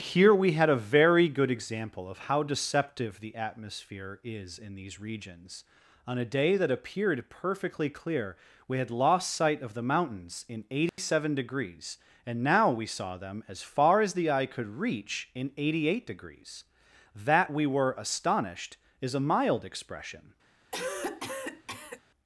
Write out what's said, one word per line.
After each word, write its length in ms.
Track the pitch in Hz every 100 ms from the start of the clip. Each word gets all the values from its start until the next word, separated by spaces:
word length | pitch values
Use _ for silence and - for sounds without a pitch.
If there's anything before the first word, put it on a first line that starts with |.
Here 320 | - 175 202
we 200 | 196 190
had 140 | 160 160
a 80 |
very 540 | 131 104 143 160 170 170
good 220 | 135 131
example 580 | 120 - 110 110 98 92
of 80 | 95
how 240 | - 143
deceptive 760 | 147 135 - 143 139 - 117 95
the 180 | 110
atmosphere 840 | 113 110 110 104 - - 98 95 98
is 340 | 120 110 90 -
in 180 | 104
these 220 | 98 95 92
regions. 680 | 107 110 98 87 90 - _ _ _ _ -
On 100 | 123
a 140 | 117
day 240 | 135 151
that 160 | 196 165
appeared 580 | 123 - 185 208 131 -
perfectly 600 | - 180 190 180 - 147
clear 480 | - 165 151 101 90 - -
we 120 | - 131
had 140 | 120
lost 420 | 117 139 180 -
sight 280 | - 156 151
of 120 | 123
the 100 | 113
mountains 600 | 120 156 165 101 87 - -
in 160 | 110 -
eighty 340 | 135 165 - -
seven 300 | 160 151
degrees, 600 | 139 123 135 101 82 - - _ _
and 200 | - 117
now 260 | 135 190 208
we 140 | 113
saw 320 | 110 - 95 92
them 260 | 95 104 -
as 120 | 95
far 400 | - - 151 202
as 140 | 208
the 160 | 175 160
eye 160 | 135
could 320 | 131 - 107 113
reach 540 | 240 120 - - -
in 160 | 127 135 -
eighty 260 | 147 160
eight 220 | 151 226
degrees. 580 | - 90 82 73 - - - _ _ _ _
That 360 | 101 110 160 185
we 160 | 147
were 300 | 147 139 131 107
astonished 760 | 107 - 165 202 104 85 - - _ _
is 140 | 131
a 60 | 135
mild 420 | 139 196 262 117
expression. 680 | 95 - - 82 - 80 - _ _ _ _ 480 508 571 - - - 539 523 - - - - 480 _ _